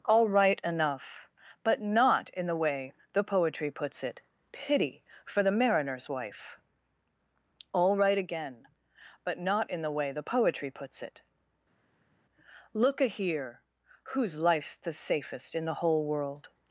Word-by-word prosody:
All 225 +1 +6
right 200 -1 +5
enough, 155 -5 -2 0.3
but 225 - +3
not 220 +4 +4
in 180 -1 -4
the 170 - 0
way 140 -5 -1 0.2
the 200 +2 +3
poetry 170 -6 0
puts 145 0 -4
it. - - -5 0.3
Pity 285 0 -1 0.2
for 205 - +1
the 195 -1 +3
mariner's 150 - +1
wife! 135 -3 -8 1.2
all 185 +3 +4
right 200 0 +4
again, 160 -9 -7 0.6
but - - -3
not 200 +5 +1
in 170 -2 -4
the 155 -1 -2
way 145 -2 -1
the 150 - -6
poetry 225 - +1
puts 135 0 -9
it. - - -11 1.5
Look 260 +6 +2
a 270 - +6
here! 160 - -4 0.4
whose 220 -13 -2
life's 165 -3 +2
the 170 - -6
safest 140 -3 -3
in 165 0 -2
the 160 - -3
whole 160 -2 +2
world? 145 +1 -4
170 Hz, 145 wpm, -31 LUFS, 145-200 Hz, 1.5 s, All